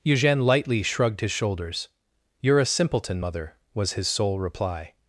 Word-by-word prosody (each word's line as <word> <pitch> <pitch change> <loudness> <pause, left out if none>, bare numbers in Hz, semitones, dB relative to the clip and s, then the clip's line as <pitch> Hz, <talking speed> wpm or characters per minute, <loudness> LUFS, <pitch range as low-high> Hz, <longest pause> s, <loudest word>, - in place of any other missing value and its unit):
Eugène 145 -2 +4
lightly 125 -3 +3
shrugged 110 +2 0
his 110 - -1
shoulders. 95 -6 -3 0.5
"You're 140 +2 +5
a 140 - +4
simpleton, 120 - 0
mother," 85 -3 -7 0.2
was 100 -3 -1
his 95 -2 -3
sole 100 -2 0
reply. 90 -3 -6
105 Hz, 155 wpm, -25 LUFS, 90-130 Hz, 0.5 s, You're